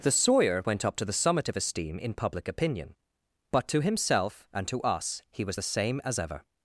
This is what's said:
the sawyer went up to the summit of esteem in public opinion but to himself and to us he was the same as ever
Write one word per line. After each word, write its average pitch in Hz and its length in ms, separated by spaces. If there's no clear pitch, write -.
the 143 100
sawyer 127 520
went 104 200
up 104 120
to - 80
the 101 80
summit 170 360
of 104 80
esteem 85 420
in 113 160
public 92 340
opinion 113 460
but 127 160
to 151 120
himself 139 720
and 95 160
to 123 140
us - 480
he - 140
was 95 140
the 101 80
same 117 420
as 123 140
ever 78 260